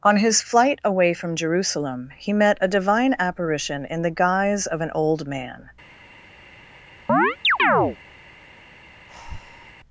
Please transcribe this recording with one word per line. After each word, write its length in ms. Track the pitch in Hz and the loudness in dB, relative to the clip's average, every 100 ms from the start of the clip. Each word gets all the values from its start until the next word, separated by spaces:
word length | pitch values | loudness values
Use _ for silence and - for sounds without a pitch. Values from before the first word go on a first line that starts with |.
On 140 | 208 208 | 4 4
his 240 | 220 214 | 2 0
flight 400 | - 233 262 - | 2 4 4 2
away 300 | 208 185 175 | 0 2 2
from 220 | 170 175 | 2 -6
Jerusalem, 720 | 160 160 175 190 165 147 127 131 - | -4 -2 0 -2 -4 -6 -8 -12 -12
he 160 | - | -4
met 240 | 208 208 202 | 2 2 2
a 80 | 190 | 0
Divine 480 | 202 190 214 262 254 | 0 2 2 2 0
apparition 640 | 180 180 165 151 - 143 | -2 -2 -4 -4 -4 -8
in 180 | 139 165 | -6 -4
the 100 | 170 | -4
guise 540 | 160 180 190 196 202 | 0 2 2 0 -2
of 140 | 185 160 | -4 -4
an 120 | 160 | -4
old 360 | - 156 156 143 | -2 0 -2 -4
man. 440 | 139 123 - - - - - - - - - - - - - - - - 719 906 - - - 855 508 320 - - - - - - - - - - - - - - - - - - - - | -8 -10 -14 -20 -20 -20 -20 -20 -20 -20 -20 -20 -20 -20 -20 -20 -16 0 2 2 2 -2 0 2 2 0 -6 -18 -20 -20 -20 -20 -20 -20 -20 -20 -20 -20 -20 -16 -16 -16 -20 -20 -20 -20